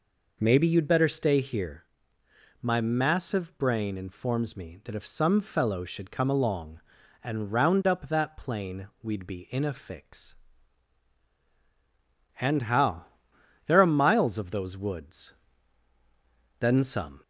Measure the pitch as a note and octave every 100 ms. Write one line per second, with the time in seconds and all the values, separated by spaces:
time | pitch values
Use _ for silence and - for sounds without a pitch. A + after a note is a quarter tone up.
0 | _ _ _ _ A2 C3+ E3 E3+ D3 E3
1 | D#3 - D#3 C#3+ B2+ A2 F2 D2 _ _
2 | _ _ _ _ _ _ A#2+ A#2 A2+ A#2+
3 | C3+ F3 - G3 E3 _ C3 A2+ G#2 F#2+
4 | F#2+ - B2 A#2 A2 - E2 F2 - G#2+
5 | - - D#3+ G#3 F#3+ - A#2+ F#2+ F2+ -
6 | F#2+ - C3 C#3 A#2+ F#2 D#2 E2 _ -
7 | - _ B2 A2 G#2 A2 D3 G3 F#3+ F3+
8 | C3+ D#3 D3+ - - A2 F#2+ F#2+ F#2+ _
9 | A2+ G#2 F#2 F2+ - B2+ D3 C3 - F2+
10 | _ - - - - _ _ _ _ _
11 | _ _ _ _ _ _ _ _ _ _
12 | _ _ _ - B2+ D3 A2 A#2+ C3+ F2
13 | - _ _ _ _ _ - E3+ F#3 D3
14 | C#3+ A3+ C#3 G2 F2+ G#2 F#2 F#2 G2+ F2
15 | D2+ - - _ _ _ _ _ _ _
16 | _ _ _ _ _ _ A#2+ C3 C3+ G#2+
17 | D#2 C#2